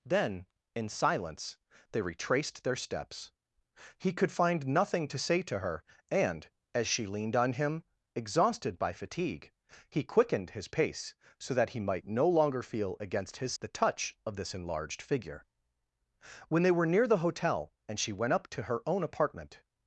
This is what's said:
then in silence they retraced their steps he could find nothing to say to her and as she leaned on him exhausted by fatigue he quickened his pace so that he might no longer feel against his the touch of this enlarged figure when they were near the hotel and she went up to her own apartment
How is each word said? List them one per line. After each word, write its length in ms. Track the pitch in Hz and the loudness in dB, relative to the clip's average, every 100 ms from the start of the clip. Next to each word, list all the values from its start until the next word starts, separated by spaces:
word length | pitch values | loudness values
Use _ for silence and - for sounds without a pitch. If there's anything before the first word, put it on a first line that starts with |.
then 440 | 127 190 151 92 90 _ _ | 2 2 2 -2 -10 _ _
in 160 | 117 110 | -6 -4
silence 680 | - 147 160 82 76 - - _ - _ | 0 2 2 -4 -8 -12 -12 _ -20 _
they 100 | 120 | -2
retraced 640 | 90 85 - 131 156 - | -2 -4 0 2 0 -4
their 120 | 131 | -4
steps 560 | 127 - 85 - - - _ _ _ _ _ - _ | -4 -4 -6 -6 -12 -16 _ _ _ _ _ -20 _
he 140 | 185 | -2
could 180 | 180 190 | 2 0
find 340 | - 175 170 | 4 2 2
nothing 420 | 135 147 202 180 147 | 2 2 2 0 -2
to 120 | 135 | -4
say 240 | - 175 | 0 0
to 160 | 175 101 | 0 -4
her 240 | 92 80 _ - _ | -2 -6 _ -20 _
and 400 | 185 123 80 - _ _ | 0 2 -2 -12 _ _
as 140 | 123 113 | -2 0
she 180 | - | -2
leaned 300 | 101 104 110 | -2 -4 0
on 180 | 120 127 | 2 2
him 300 | 123 147 160 - _ _ | 2 -2 -2 -10 _ _
exhausted 640 | - 110 147 214 226 120 90 | -8 -2 2 2 2 -6 -2
by 140 | 90 | -4
fatigue 580 | - 98 - 170 76 - _ _ - _ | -4 -8 -4 -4 -4 -12 _ _ -20 _
he 120 | 160 | -4
quickened 540 | - - 240 113 92 107 | 4 4 4 0 -2 -10
his 100 | - | -6
pace 460 | - 120 - - _ - _ | 0 0 -2 -12 _ -20 _
so 140 | - | -2
that 240 | 123 113 120 | 0 0 0
he 20 | |
might 280 | 98 92 - | -2 -2 -2
no 200 | 113 165 | 2 4
longer 360 | 170 151 127 | 4 4 0
feel 340 | - 113 98 - | -4 -2 -2 -4
against 380 | 101 104 92 - | -4 -4 -4 -6
his 160 | 127 - | -6 -6
the 100 | - | -8
touch 480 | - 214 - - - - | 2 2 2 -8 -6 -8
of 100 | 98 | -6
this 180 | 90 | -6
enlarged 480 | 95 85 78 78 - | -6 -4 -4 -4 -10
figure 440 | - 139 85 71 _ _ _ _ _ _ _ _ - - - | -2 -2 -2 -12 _ _ _ _ _ _ _ _ -20 -20 0
when 140 | 160 | 4
they 80 | 180 | 6
were 200 | 175 165 | 6 4
near 160 | 180 240 | 4 4
the 160 | 202 | 4
hotel 480 | 165 160 170 101 76 _ - | 2 0 0 0 -4 _ -10
and 100 | 107 | -6
she 140 | - | -4
went 220 | 98 117 | -2 0
up 160 | 180 - | 0 -2
to 140 | - | -10
her 180 | 110 117 | -4 -4
own 180 | - 190 | 0 -2
apartment 600 | 156 - 147 - 78 - _ _ | -2 0 -2 -2 -14 -18 _ _